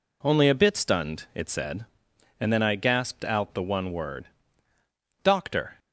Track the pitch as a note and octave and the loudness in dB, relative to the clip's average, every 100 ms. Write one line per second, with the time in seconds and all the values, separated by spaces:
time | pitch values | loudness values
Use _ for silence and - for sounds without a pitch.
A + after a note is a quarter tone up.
0 | _ _ C#3+ D3+ C#3+ C3 G3+ - - F#2 | _ _ 2 4 6 6 2 2 0 0
1 | D#2 D#2 - - D#2+ - D2 F#2 A2+ _ | 0 -8 -10 -10 -6 -6 -6 -8 -10 _
2 | _ _ _ _ A2 A2+ G#2+ G#2 B2 B2 | _ _ _ _ 0 2 2 0 0 0
3 | B2+ - - G#2+ G2+ - F#2 G2 F#2 E2+ | -2 -8 -2 -2 -2 -6 -2 -2 -2 -6
4 | D2+ C#2 - _ _ _ _ _ _ _ | -6 -10 -14 _ _ _ _ _ _ _
5 | _ _ F#3+ G3 - F#2 B1+ - _ | _ _ 0 0 -2 -6 -6 -18 _